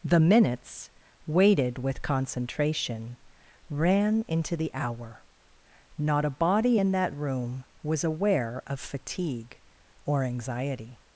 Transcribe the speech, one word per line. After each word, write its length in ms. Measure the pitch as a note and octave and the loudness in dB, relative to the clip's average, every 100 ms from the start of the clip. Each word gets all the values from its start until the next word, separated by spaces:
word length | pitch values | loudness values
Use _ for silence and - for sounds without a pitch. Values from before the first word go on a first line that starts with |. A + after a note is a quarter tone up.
The 160 | C#3 E3+ | 4 4
minutes, 680 | D#3+ A3+ D#3+ B2 - - - - _ _ - | 6 6 6 0 -8 -18 -18 -20 _ _ -2
weighted 500 | E3 G3+ F3 B2+ B2 | 4 6 6 2 0
with 240 | C3+ C3+ | -4 -2
concentration, 1160 | - C3+ C3 B2 B2 - D3+ D#3 - A2+ A2+ B2 - - - - - | 0 0 0 -4 -4 0 0 0 -4 -6 -8 -12 -18 -20 -20 -20 -8
ran 560 | C#3+ E3+ G3 G#3 A3 - | 0 2 4 2 0 0
into 300 | E3 D#3+ D#3 | -2 -2 -4
the 140 | D#3+ | -4
hour. 500 | C3 B2 A#2+ A2+ A2 - _ _ _ _ - _ | -4 -6 -6 -12 -16 -20 _ _ _ _ -20 _
Not 300 | - D3+ D3 | -4 0 2
a 60 | D3 | 0
body 480 | C3+ E3+ G#3 A#3 A#3 | 0 2 2 4 2
in 160 | G3 | 2
that 200 | F#3 F#3 | 2 -2
room 520 | C#3+ D3 C3 B2 B2+ - - | -2 -2 -2 -4 -6 -10 -10
was 220 | D3+ D#3 | -4 -2
aware 560 | E3 D#3 G#3 D#3+ A2+ B2 - | -2 0 0 0 -2 -8 -6
of 120 | C#3 | -8
fatigue 800 | - C3+ - - F3 A#2+ A#2 - _ _ _ _ | -6 -10 -8 -4 -4 -4 -8 -20 _ _ _ _
or 180 | - C#3+ | -4 -2
anxiety. 760 | C3 B2 A#2+ A#2+ C#3 B2+ A#2 B2+ _ | -2 -4 -6 -4 -4 -6 -10 -18 _